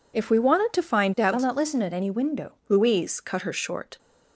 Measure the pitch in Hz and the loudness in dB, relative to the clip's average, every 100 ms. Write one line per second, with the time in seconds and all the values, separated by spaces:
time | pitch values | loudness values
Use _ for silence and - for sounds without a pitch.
0 | _ 226 214 226 254 339 453 381 - 220 | _ -6 2 2 4 2 2 -2 0 0
1 | 196 190 190 233 262 262 302 285 190 175 | 2 2 2 2 0 0 -2 -2 -2 -2
2 | 196 202 285 262 - _ _ 196 240 196 | -4 -2 -2 -4 -8 _ _ 4 4 2
3 | 165 - - 185 175 170 - - - - | -2 -8 -6 -6 -6 -8 -6 -8 -10 -20
4 | _ _ _ | _ _ _